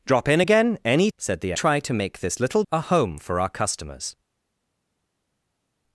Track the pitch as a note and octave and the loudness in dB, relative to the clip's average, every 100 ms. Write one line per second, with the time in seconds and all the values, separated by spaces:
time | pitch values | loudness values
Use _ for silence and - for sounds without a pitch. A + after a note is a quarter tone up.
0 | - B2+ - D#3 F3+ G#3+ A#3 G#3 A#2 C#3+ | 2 2 4 2 4 4 4 0 0 2
1 | G#3 - - F2+ F#2+ E2 D#3+ D3 - A2+ | 2 -2 -6 -4 -2 0 0 0 -2 -4
2 | F#2+ - F2+ - B2 G#3+ G#3 D#3+ - F3 | -4 -4 -6 -2 0 0 0 -4 0 0
3 | G#2+ D2 - F2 F#2 - G#2+ - D2+ C2+ | 0 -4 -4 -2 -2 -2 -4 -4 -10 -12
4 | - - _ _ _ _ _ _ _ _ | -14 -14 _ _ _ _ _ _ _ _
5 | _ _ _ _ _ _ _ _ _ | _ _ _ _ _ _ _ _ _